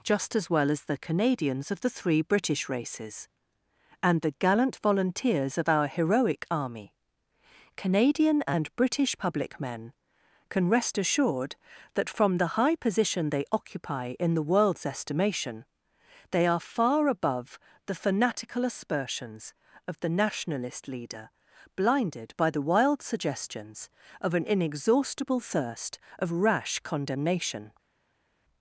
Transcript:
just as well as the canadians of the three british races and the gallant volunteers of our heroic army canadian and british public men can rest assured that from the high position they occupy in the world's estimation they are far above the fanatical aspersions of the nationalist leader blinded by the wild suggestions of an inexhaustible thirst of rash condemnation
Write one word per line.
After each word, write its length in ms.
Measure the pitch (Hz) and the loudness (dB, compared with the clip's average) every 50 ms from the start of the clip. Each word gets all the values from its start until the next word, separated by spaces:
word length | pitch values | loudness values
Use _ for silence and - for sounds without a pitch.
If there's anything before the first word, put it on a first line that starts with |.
| _ | _
just 320 | - 214 196 - - - | 0 0 0 0 -2 -2
as 140 | 220 170 - | -2 0 2
well 220 | 170 156 143 143 | 2 2 4 2
as 140 | 151 143 - | 0 -2 -2
the 120 | - 147 | -6 -6
canadians 720 | - - - 160 175 214 254 262 - 165 139 131 131 139 - | -6 -2 -4 0 2 2 2 2 2 0 -2 -2 -2 -4 -6
of 120 | 202 - | -8 -2
the 80 | - 254 | -2 -4
three 340 | - - - 180 160 156 160 | -4 -2 0 2 2 2 2
british 440 | _ 202 208 - - 147 - - | _ 0 0 2 0 -2 -2 -2
races 600 | - 139 123 117 - - - 113 110 - - - _ _ _ _ _ _ _ _ _ _ _ _ _ - _ | -4 -4 -6 -6 -8 -12 -12 -12 -12 -12 -16 -18 _ _ _ _ _ _ _ _ _ _ _ _ _ -8 _
and 200 | - 180 170 160 | 2 2 2 4
the 120 | - 156 - _ | 2 -2 -2 _
gallant 380 | - 185 196 220 254 262 - | 2 4 4 4 2 0 -2
volunteers 840 | - - 208 202 196 185 185 175 - - 254 202 147 135 135 - 170 | 0 0 2 2 2 2 0 -2 0 0 0 2 2 0 0 -2 -2
of 100 | 156 175 | 2 2
our 160 | 160 151 147 | 2 2 2
heroic 640 | 143 - 175 165 160 202 247 254 190 147 - - - | 0 0 -2 0 2 2 2 2 2 0 -4 -4 -4
army 460 | 175 151 139 123 117 110 101 - _ _ _ _ _ _ _ _ _ _ _ - - - - _ _ | -4 -2 -2 -4 -8 -10 -14 -16 _ _ _ _ _ _ _ _ _ _ _ -20 -20 -20 -20 _ _
canadian 680 | - - 185 185 202 233 285 294 - 311 311 302 294 - | -4 0 2 4 6 6 4 4 4 4 4 4 2 2
and 260 | - 147 165 156 - _ | 2 0 0 0 -2 _
british 420 | - 247 254 - - 277 - - | 0 2 2 2 0 0 0 0
public 420 | _ - 180 - 147 139 - - - | _ -4 -2 -2 -2 -6 -6 -6 -8
men 340 | 147 127 120 110 113 117 _ _ _ _ _ _ _ _ _ _ _ _ | -8 -8 -6 -8 -12 -14 _ _ _ _ _ _ _ _ _ _ _ _
can 200 | - 196 180 175 | 0 2 4 4
rest 300 | 214 247 - - - 208 | 4 2 2 0 -4 -2
assured 560 | 185 - - 285 285 214 139 127 127 - - _ _ - - - - - _ | -2 0 2 2 2 2 2 -2 -4 -6 -8 _ _ -20 -20 -20 -20 -4 _
that 160 | 208 - - | -4 -4 -2
from 260 | - - 214 196 185 | 0 2 2 2 4
the 180 | 170 180 165 - 220 | 2 0 0 2 2
high 160 | 240 302 330 | 2 2 2
position 540 | - - 240 180 - 214 - - 185 165 147 | 2 -2 -2 0 0 0 0 0 -2 -2 0
they 160 | 147 139 143 _ | -2 -2 -2 _
occupy 600 | - 214 _ - - 175 - - 151 131 123 123 123 - | -2 -2 _ -6 -12 -12 -8 -6 -6 -6 -4 -6 -4 -2
in 140 | 175 170 170 | 0 0 2
the 100 | 160 151 | 0 0
world's 400 | 147 180 202 214 202 170 - - | 2 4 4 4 4 2 -2 -6
estimation 800 | 147 127 - - - 131 156 196 208 185 - - 131 113 110 127 _ _ _ _ _ _ _ _ _ - - - _ | -8 -8 -8 -8 -4 0 0 0 0 0 -2 -6 -6 -8 -10 -14 _ _ _ _ _ _ _ _ _ -20 -20 -12 _
they 160 | - 175 170 | 0 2 4
are 140 | 175 170 170 | 4 2 0
far 480 | - - - - 226 240 277 311 302 285 | -2 -6 0 2 2 4 4 4 2 2
above 500 | 196 - - 151 131 123 123 - - - _ - - _ _ | 0 0 0 0 0 -2 -6 -10 -18 -20 _ -20 -20 _ _
the 80 | - 185 | -8 -8
fanatical 720 | - - 202 190 196 240 247 - - - - - 247 247 | -2 0 0 2 2 2 0 0 -6 -12 -6 -4 -2 -2
aspersions 880 | 247 - - - - 160 143 135 - - - 131 113 110 110 - - _ _ _ _ - - _ - | -2 -4 -8 -6 -4 -2 -2 -2 -4 -8 -8 -8 -10 -12 -14 -16 -18 _ _ _ _ -20 -14 _ -12
of 100 | 160 _ | -8 _
the 100 | - 165 | -2 -2
nationalist 800 | 165 185 208 208 - - - 180 156 131 123 123 - - - - | 2 2 0 0 -2 -6 -4 -4 -4 -4 -4 -6 -10 -12 -10 -8
leader 420 | 131 123 120 113 - 110 110 110 _ _ _ _ _ - - - _ | -8 -8 -8 -10 -12 -14 -16 -18 _ _ _ _ _ -20 -20 -12 _
blinded 600 | - 190 220 269 285 233 165 - 117 113 - - | 0 2 2 2 2 0 -2 -4 -8 -14 -12 -2
by 140 | - 165 160 | 0 0 2
the 100 | 160 151 | 2 0
wild 400 | 139 151 175 208 254 285 294 - | 0 4 4 4 4 4 2 0
suggestions 880 | - - - - - 156 131 - - - - 117 104 107 110 - - - _ _ - - - - | -2 -6 -6 -2 -2 -4 -4 -4 -10 -10 -10 -12 -12 -12 -16 -18 -18 -20 _ _ -20 -20 -12 -4
of 140 | - 185 165 | -2 0 0
an 100 | 175 - | 0 2
inexhaustible 960 | - - 190 170 156 147 143 - 226 233 277 262 - - - - - 262 247 | 2 2 2 2 0 -2 -2 2 4 4 4 2 -2 -6 -8 -2 -2 -2 -2
thirst 580 | - - - 170 131 117 - - - - - - _ - - - | -2 -2 -2 -2 -2 -2 -6 -8 -12 -12 -14 -16 _ -20 -6 -6
of 120 | - 170 | -4 -2
rash 500 | 170 170 196 220 196 143 - - - - | 0 2 2 2 2 0 -2 -6 -8 -8
condemnation 920 | _ - 170 147 143 135 131 135 147 165 185 175 - - - 110 104 107 _ _ _ _ _ _ _ _ _ _ _ _ _ _ _ _ _ _ | _ -4 -4 -4 -2 -2 -2 0 0 0 0 0 -2 -6 -8 -8 -12 -14 _ _ _ _ _ _ _ _ _ _ _ _ _ _ _ _ _ _